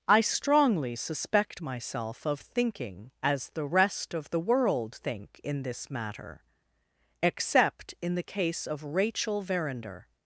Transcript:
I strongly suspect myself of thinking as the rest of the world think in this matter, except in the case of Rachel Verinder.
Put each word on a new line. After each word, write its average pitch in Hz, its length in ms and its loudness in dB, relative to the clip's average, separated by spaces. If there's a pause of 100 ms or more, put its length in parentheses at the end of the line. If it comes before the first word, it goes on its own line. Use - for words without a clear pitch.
I 214 140 6
strongly 220 720 2
suspect - 680 -2
myself 120 640 -6
of 147 160 0
thinking 120 680 -4 (100)
as 143 300 0
the 156 140 -2
rest 185 500 0
of 156 160 -4
the 170 80 2
world 175 560 2
think - 480 -8
in 143 180 -2
this 127 300 -6
matter, 107 520 -6 (800)
except - 800 2
in 175 140 -2
the 175 80 -2
case 170 420 -4
of 151 180 -6
Rachel 202 600 -2
Verinder. 131 640 -4 (180)